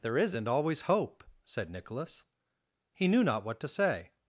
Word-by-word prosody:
'There 115 0 -1
isn't 120 - +1
always 150 +5 +2
hope,' - - +1 0.2
said - - -6
Nicholas; 90 0 -9 0.7
he 185 - +1
knew 240 +6 +6
not 110 - +1
what 115 +1 -6
to 150 - -5
say. 195 +7 0
145 Hz, 170 wpm, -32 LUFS, 115-190 Hz, 0.7 s, knew